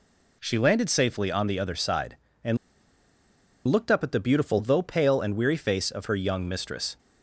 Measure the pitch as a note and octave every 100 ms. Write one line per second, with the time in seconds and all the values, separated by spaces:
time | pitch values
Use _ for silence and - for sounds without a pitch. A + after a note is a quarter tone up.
0 | _ _ _ _ - A#2 C3+ A3+ A#3 -
1 | B2 - G2 F2+ G#2 F#2+ F#2+ E2 - E2
2 | A#1+ - _ _ A#2+ A#2 _ _ _ _
3 | _ _ _ _ _ _ B2 G#3 - A3
4 | D3 A#2 A#2+ C#3+ - G#2+ G#2+ D3 F3 F3
5 | C#3 C3+ G#2 G#2 B2 D#3 - F#2+ - G#2
6 | G2+ G2+ F#2 F#2+ F2+ F#2 - - - -
7 | _ _